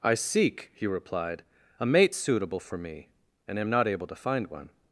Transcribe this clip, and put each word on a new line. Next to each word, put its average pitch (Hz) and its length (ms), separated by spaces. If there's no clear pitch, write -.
"I 117 120
seek," - 580
he - 140
replied, 85 560
"a 117 60
mate 170 300
suitable 95 460
for - 180
me, 80 320
and 98 100
am 107 120
not 120 180
able 90 200
to - 80
find 123 320
one." 73 220